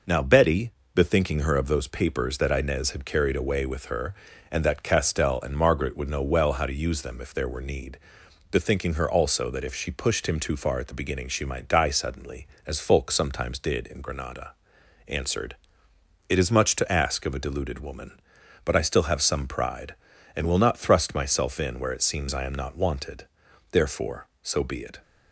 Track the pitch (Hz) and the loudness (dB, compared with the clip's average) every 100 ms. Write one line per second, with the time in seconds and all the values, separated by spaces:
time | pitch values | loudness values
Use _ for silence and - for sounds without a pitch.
0 | - 82 67 131 80 85 120 _ _ - | 0 -2 6 6 8 2 -2 _ _ 2
1 | 85 98 92 76 73 69 67 73 - - | 4 4 2 0 2 2 2 -2 -2 -2
2 | 87 - 62 - - 67 71 67 69 76 | -2 0 -4 0 0 0 -2 -4 -4 -6
3 | - 80 69 67 65 69 67 65 - 58 | -4 0 0 -2 -2 -2 -2 -6 -6 -8
4 | 73 - - - - 80 76 73 - 82 | -8 -10 -20 -20 -6 0 0 0 0 2
5 | - - 71 64 64 71 82 78 69 - | 2 0 0 0 -4 2 2 2 -2 -4
6 | 71 73 69 82 76 67 67 69 82 76 | -6 -4 0 2 2 0 -4 -2 -2 -2
7 | 65 60 62 - 64 64 67 69 62 - | -6 -12 -8 -6 -6 -6 -8 -10 -12 -18
8 | - - - _ _ 95 - 98 90 80 | -20 -20 -20 _ _ -2 2 0 0 0
9 | 82 87 73 - 62 65 64 - - - | 2 2 2 0 -4 -4 -6 -8 -8 -2
10 | 120 110 - 78 - 71 - 64 64 65 | -2 0 -2 -4 -4 -2 -2 -4 -6 -8
11 | 69 67 64 - 69 64 64 85 76 69 | -6 -8 -6 -6 -6 -8 2 2 4 0
12 | 62 60 - 64 - - - 78 - 90 | -4 -10 -14 -16 -18 -16 -8 -8 4 4
13 | - - 71 67 60 58 - 62 60 67 | 6 -2 -2 -2 -6 -4 -4 -4 -6 -12
14 | 65 65 64 - - _ _ _ _ _ | -10 -10 -10 -12 -16 _ _ _ _ _
15 | - 73 65 - 62 - _ _ _ _ | -8 -6 -4 -6 -8 -12 _ _ _ _
16 | _ _ _ 92 87 113 104 - - 87 | _ _ _ 8 10 8 6 4 2 2
17 | 69 - 80 67 71 71 64 - 71 64 | 2 0 -4 -4 -4 -4 -4 -8 -10 -10
18 | - - _ _ - - - 85 78 92 | -14 -18 _ _ -20 -8 0 2 4 2
19 | 82 73 - 76 67 - 62 62 - - | 2 0 0 0 -4 -2 -4 -4 -12 -16
20 | _ - - - 80 87 117 - - 90 | _ -20 -12 -4 2 4 4 2 6 6
21 | - 76 67 - 65 71 71 62 64 64 | 6 -4 -2 -2 -2 -4 -6 -4 -6 -2
22 | - 73 69 67 65 69 62 82 90 71 | -2 -2 -4 -4 -4 -6 -8 -2 -2 -2
23 | - 73 - _ _ _ _ 87 76 - | -8 -12 -18 _ _ _ _ 2 2 -2
24 | 53 - - _ - 73 67 64 57 - | -6 -8 -16 _ -6 -4 -2 -6 -10 -16
25 | _ _ _ | _ _ _